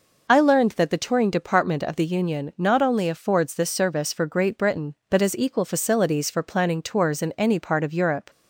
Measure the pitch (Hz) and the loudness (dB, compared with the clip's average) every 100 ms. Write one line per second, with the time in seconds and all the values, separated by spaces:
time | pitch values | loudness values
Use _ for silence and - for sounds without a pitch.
0 | _ _ - 262 294 277 233 - 165 170 | _ _ 4 4 6 6 4 2 0 0
1 | - 247 214 175 - 185 175 151 - 160 | -2 0 0 -2 0 0 0 -4 -4 -4
2 | 165 180 175 147 143 - 185 247 269 233 | -2 -2 -2 -4 -8 -2 0 2 2 0
3 | 175 160 - 185 160 - 170 - 190 156 | -2 -4 0 0 0 -2 -4 0 -2 -2
4 | 151 - 160 180 190 - 202 165 147 - | -6 -4 -2 0 -2 0 -2 -2 -8 -12
5 | _ 190 196 - 254 - 180 170 - 226 | _ 2 2 0 -2 -2 -4 -4 0 2
6 | 170 147 147 165 160 185 175 160 - 214 | 2 0 -2 -4 -4 -2 0 -2 -2 0
7 | 165 147 160 - 220 190 - 156 156 165 | 0 0 -6 -2 0 0 0 -2 0 0
8 | 180 143 - _ | 0 -2 -8 _